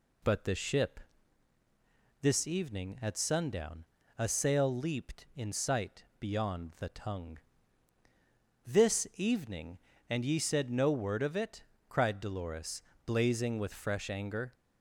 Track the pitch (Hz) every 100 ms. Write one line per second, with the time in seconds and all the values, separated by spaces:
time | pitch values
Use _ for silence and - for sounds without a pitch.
0 | _ _ - 104 - 95 - 143 117 -
1 | - _ _ _ _ _ _ _ _ _
2 | _ _ 143 131 143 180 156 101 92 110
3 | 110 - - 156 156 101 76 80 - _
4 | _ - 117 - 143 143 135 123 160 139
5 | - - - - 107 98 - 131 90 -
6 | - _ 104 104 107 90 85 - 87 -
7 | - 98 85 78 _ _ _ _ _ _
8 | _ _ _ _ _ _ 120 156 226 -
9 | - - 202 240 123 87 82 87 _ _
10 | _ 120 127 156 - 151 127 120 143 143
11 | 98 107 143 180 220 - - _ _ -
12 | 113 101 104 95 85 80 80 - _ _
13 | - 113 120 117 120 110 101 - - 101
14 | - 98 101 107 123 _ _ _